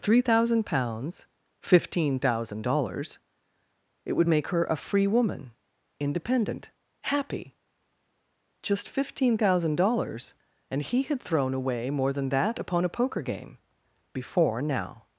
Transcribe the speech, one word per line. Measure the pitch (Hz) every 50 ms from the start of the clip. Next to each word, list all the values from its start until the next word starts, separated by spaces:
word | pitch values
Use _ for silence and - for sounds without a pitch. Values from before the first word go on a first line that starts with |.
Three | - 202 220 247
thousand | 247 - 226 226 233 233 233 226 214
pounds, | - 180 139 123 117 113 110 123 165 - - - _ _ _ _ _ _ _
fifteen | - - 180 170 - - - 175 160 143 135
thousand | 131 - 131 117 117 117 - 110 107 107
dollars! | 123 135 151 123 101 95 98 156 - - - _ _ _ _ _ _ _ _ _ _ _ _ _ _ _ _ _
It | - -
would | - 165
make | 170 160 151 147
her | - 185 170 -
a | - -
free | - - - - 196 196
woman, | 196 208 240 240 180 101 - - 123 _ _ _ _ _ _ _ _ _ _
independent, | 147 143 143 170 - - 254 254 220 156 - - - - _ _ _ _ _ _
happy! | - - 277 285 269 _ - - - 131 _ _ _ _ _ _ _ _ _ _ _ _ _ _ _ _ _ _ _ _ _ _
Just | - - 202 196 -
fifteen | - - 269 277 - - - 269 247 226
thousand | 214 220 196 185 180 170 160 151
dollars, | 151 180 214 247 202 123 113 110 123 - - - _ _ _ _ _ _ _
and | 131 143
he | 147 - - 254
had | 269 - 294 254
thrown | - - 165 147 135 131 131
away | 135 127 135 123 120 117 131
more | 147 139 131 135 135
than | 143 135 135
that | 139 135 151 208 240
upon | - 196 - 185 170 180
a | 175
poker | - - 247 262 - 180
game, | 127 120 101 104 107 117 120 _ _ _ _ _ _ _ _ _ _ _ _
before | 131 123 - - 180 165 123 110 120
now! | 143 151 139 110 92 - - 113 _ _ _